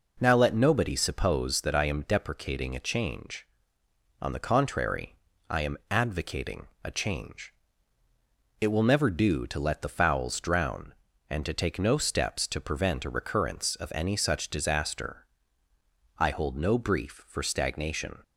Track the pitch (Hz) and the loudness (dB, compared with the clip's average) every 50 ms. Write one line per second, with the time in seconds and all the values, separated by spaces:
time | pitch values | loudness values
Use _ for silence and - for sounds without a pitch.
0 | _ _ _ - 123 123 123 123 123 - - 110 127 151 160 117 85 - 71 - | _ _ _ 2 6 6 8 8 8 6 6 6 4 6 6 4 2 0 0 -2
1 | - - - - - 95 78 65 64 64 67 - - 73 71 73 76 73 73 76 | -2 -2 0 2 2 2 4 2 0 -2 -4 -2 -2 2 2 2 2 2 0 -2
2 | 76 - 104 101 - - 73 - - - 67 67 65 65 65 - - - - 120 | 0 0 0 0 0 -4 -10 -8 -6 -6 -4 -4 -4 -4 -6 -6 -6 -4 -2 -2
3 | 113 80 - - - - - - - _ _ _ _ _ _ _ _ _ _ _ | -2 -2 -6 -8 -10 -12 -14 -14 -14 _ _ _ _ _ _ _ _ _ _ _
4 | _ _ _ _ - 69 64 64 - - 113 131 143 - - - 62 52 50 - | _ _ _ _ -4 -4 -4 -4 -2 2 2 2 2 2 -2 -2 -2 -2 -2 -4
5 | - - _ _ _ _ _ _ _ _ 82 80 76 73 71 - _ _ 104 110 | -6 -12 _ _ _ _ _ _ _ _ -4 -2 -2 -2 -4 -6 _ _ 0 0
6 | 120 120 95 85 - - - 69 67 - - - - - _ _ - - - - | 0 0 -2 -6 -6 -4 -6 -6 -6 -6 -8 -10 -14 -18 _ _ -12 -8 -6 -4
7 | - 110 92 64 - - - - - - _ _ _ _ _ _ _ _ _ _ | -4 -4 -4 -4 -6 -12 -14 -16 -18 -18 _ _ _ _ _ _ _ _ _ _
8 | _ _ _ _ _ _ _ _ _ _ _ _ 110 107 107 107 110 117 135 147 | _ _ _ _ _ _ _ _ _ _ _ _ 0 2 4 4 6 6 6 4
9 | 151 117 87 78 107 107 82 65 60 - - 73 71 76 73 - - 76 - - | 4 2 4 4 4 4 4 2 -2 -4 -4 -2 -2 -2 -2 -2 -6 -10 0 2
10 | 87 82 71 67 62 62 - - - 87 85 87 85 64 50 50 50 - - _ | 4 4 4 2 -2 -4 -6 -6 -2 0 0 2 2 0 -4 -8 -12 -16 -20 _
11 | _ _ _ _ _ _ 69 76 73 82 76 - 95 85 - - 92 107 135 151 | _ _ _ _ _ _ -6 -4 -4 -4 -4 -2 -2 -2 -2 0 2 2 2 2
12 | - - - - 64 50 - - - - - - - - 76 69 95 95 76 - | 0 -2 0 0 -2 -2 -2 -6 -6 -4 -4 -8 -4 -4 -2 0 0 0 0 -2
13 | - 67 62 60 - - - 110 85 - - - - - - - - - - 73 | -4 -4 -4 -4 -6 -2 -2 0 0 0 -4 -4 -6 -6 -4 -4 -8 -6 -4 -2
14 | 82 95 104 101 - - 80 - - - - 76 - 82 76 78 73 - - - | -2 -2 0 0 0 0 0 -2 -4 -6 -4 -4 0 0 0 0 -2 -4 -6 -8
15 | 58 - - - _ _ _ _ _ _ _ _ _ _ _ _ _ _ _ _ | -10 -10 -10 -14 _ _ _ _ _ _ _ _ _ _ _ _ _ _ _ _
16 | _ _ _ - 82 76 - - 80 69 64 69 80 95 113 123 113 104 95 69 | _ _ _ 0 0 0 0 -2 -4 -4 -2 -2 0 2 0 0 2 0 0 0
17 | 58 62 - - - _ - 82 - - - - 69 65 64 73 76 80 80 - | 0 -8 -14 -20 -20 _ -8 -6 -4 -2 -2 0 -2 -2 -2 -2 -4 -4 -4 -6
18 | - - - - - _ _ | -8 -8 -12 -14 -20 _ _